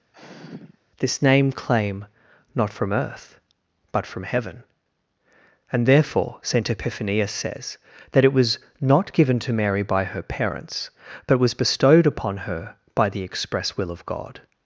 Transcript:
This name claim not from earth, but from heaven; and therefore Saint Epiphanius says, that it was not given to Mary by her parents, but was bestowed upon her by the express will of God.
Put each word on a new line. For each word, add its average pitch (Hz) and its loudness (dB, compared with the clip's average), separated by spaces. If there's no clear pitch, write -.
This - -4
name 139 4
claim 104 -2
not 107 0
from 98 -4
earth, - -6
but 104 -2
from 95 -10
heaven; 113 -6
and 120 2
therefore 135 2
Saint - -2
Epiphanius 104 -2
says, - -10
that 135 6
it 139 6
was 123 2
not 143 2
given 127 4
to 120 -4
Mary 101 0
by 95 0
her 92 -6
parents, - -6
but 127 4
was 123 4
bestowed 151 4
upon 101 -2
her 90 -8
by 113 2
the 98 -4
express - -6
will 90 -4
of 85 -12
God. - -10